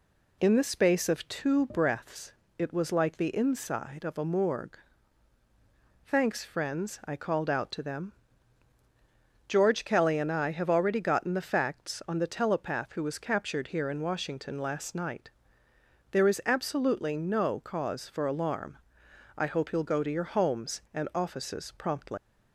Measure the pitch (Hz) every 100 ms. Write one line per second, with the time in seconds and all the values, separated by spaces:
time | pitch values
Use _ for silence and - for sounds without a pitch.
0 | _ _ _ _ 190 226 277 - 185 175
1 | - 165 - - 277 277 269 - 151 113
2 | - - - _ _ - 170 175 160 170
3 | 160 - 165 - 262 254 - 123 - 143
4 | 165 156 156 180 190 127 - - _ _
5 | _ _ _ _ _ _ _ _ _ _
6 | - 277 247 - - 175 143 147 208 -
7 | - 143 - 156 156 139 - - 143 139
8 | 190 _ _ _ _ _ _ _ _ _
9 | _ _ _ _ - 202 202 226 - 202
10 | 165 156 151 160 147 160 175 170 190 220
11 | 180 143 180 185 - 185 131 - - -
12 | - 165 170 - 226 185 - 131 123 -
13 | 151 - - 214 - 147 127 165 139 143
14 | 160 180 - 139 - 139 139 147 - 175
15 | 175 120 - _ _ _ _ _ _ _
16 | _ 196 196 202 - 254 - 294 262 240
17 | 156 151 170 220 165 104 - 175 127 92
18 | - - 143 143 165 131 - 143 _ _
19 | - - - - 151 165 156 170 156 151
20 | 147 151 170 220 175 117 113 - _ 151
21 | 151 175 175 - - - - - 175 147
22 | - 98 _ _ _